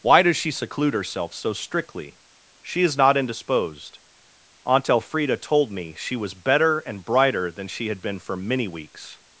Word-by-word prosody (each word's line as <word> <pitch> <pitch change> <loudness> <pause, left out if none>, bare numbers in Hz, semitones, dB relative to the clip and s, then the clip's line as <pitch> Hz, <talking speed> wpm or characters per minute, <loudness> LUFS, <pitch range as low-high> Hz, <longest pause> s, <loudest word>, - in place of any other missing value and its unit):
Why - - +9
does 175 -2 +4
she 155 - -1
seclude 145 +1 -2
herself - - -4
so - - -4
strictly? - - -6 0.4
She 180 - -3
is 155 -6 +2
not 135 0 +6
indisposed. 115 - -3 0.7
Aunt 135 +1 +3
Elfrida 140 +5 +1
told 150 -6 +1
me 85 -5 -9
she - - -4
was 105 -5 -5
better 155 - +3
and 100 - -11
brighter 130 -9 +3
than 100 +2 -10
she 110 +4 -5
had 105 -3 -5
been 100 0 -5
for - - -7
many 115 +6 -2
weeks. 80 -4 -13
125 Hz, 170 wpm, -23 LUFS, 95-145 Hz, 0.7 s, Why